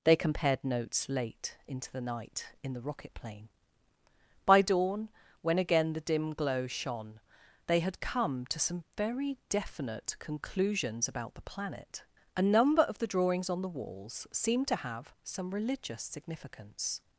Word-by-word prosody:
They 165 0 +10
compared 150 -5 +1
notes 120 -4 0
late 125 -4 -3
into 130 -2 -7
the 130 - -6
night 120 -2 -5 0.2
in 135 - -4
the 125 - -7
rocket 145 +3 -8
plane. 110 -1 -12 1.0
By 195 0 +11
dawn, 195 +3 +2 0.3
when 165 +2 +3
again 165 -3 +4
the 160 - -4
dim 155 -1 0
glow 135 -4 0
shone, 110 -4 -5 0.5
they 170 0 +5
had 185 +2 -3
come 135 - -1
to 160 - -2
some 175 +1 +1
very 255 +6 -1
definite 140 - -3
conclusions 150 - 0
about 115 0 -7
the - - -14
planet. 200 0 -8 0.3
A 185 - +3
number 240 +11 +7
of 215 - -3
the 230 - 0
drawings 180 -1 +2
on 180 +1 -1
the 190 - -3
walls 110 - -8
seemed 240 +5 +2
to - - +2
have 120 +4 -8
some 185 +1 -5
religious 215 - -3
significance. 140 -9 -6
160 Hz, 155 wpm, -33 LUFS, 125-195 Hz, 1.0 s, By